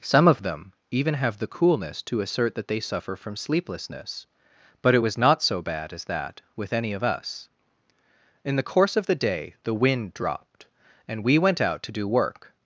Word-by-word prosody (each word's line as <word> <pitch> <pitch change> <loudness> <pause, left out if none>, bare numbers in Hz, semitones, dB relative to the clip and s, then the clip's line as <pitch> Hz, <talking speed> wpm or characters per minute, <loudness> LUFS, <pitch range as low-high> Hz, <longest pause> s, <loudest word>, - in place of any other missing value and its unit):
Some - - +6
of - - +7
them 95 -1 -7 0.2
even 140 +5 +1
have 125 -7 -1
the - - -4
coolness 170 -2 +1
to 115 -4 -2
assert 115 +4 -1
that 110 -3 -6
they 110 +1 -1
suffer 95 -3 -5
from 105 +2 -11
sleeplessness, 160 +10 -5 0.6
but 125 0 +6
it - - +7
was 115 -3 +1
not 150 +6 +5
so 90 - +2
bad 80 -1 -6
as - - -9
that - - -6
with 105 +1 -7
any 115 -2 -1
of 100 - -7
us. - - -3 1.0
In 140 -1 -1
the 135 - +1
course 195 +6 +3
of 210 - +1
the 190 - +3
day 150 - -3
the 115 - -1
wind 120 -4 +1
dropped, - - -6 0.4
and 110 -1 -7
we 130 +6 +6
went 185 +1 +3
out - - 0
to - - -8
do 105 -2 -4
work. 120 +5 -1
120 Hz, 200 wpm, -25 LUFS, 105-145 Hz, 1.0 s, of